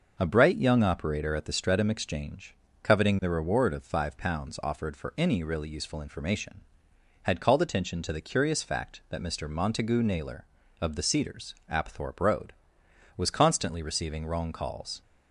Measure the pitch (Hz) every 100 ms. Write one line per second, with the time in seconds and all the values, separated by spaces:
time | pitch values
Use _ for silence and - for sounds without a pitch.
0 | _ - 90 107 131 - 127 123 104 85
1 | 80 76 76 78 - - - 92 107 110
2 | - 78 71 87 - _ _ _ - 101
3 | 104 98 92 82 80 113 120 71 - 85
4 | 73 - 92 80 69 - 71 - 80 71
5 | - - 175 101 78 80 76 76 - 78
6 | 73 - 76 104 - - - _ _ _
7 | _ _ - 92 - 143 175 104 90 85
8 | - 78 - - 147 151 - 64 - -
9 | _ - 85 - 76 76 98 113 110 120
10 | 113 87 69 62 - _ _ _ 82 76
11 | - 151 - - - - - 78 - -
12 | 69 - 95 85 - - _ _ _ _
13 | - - 90 - 156 - 87 82 76 -
14 | 80 78 78 85 82 - 69 53 - -
15 | _ _ _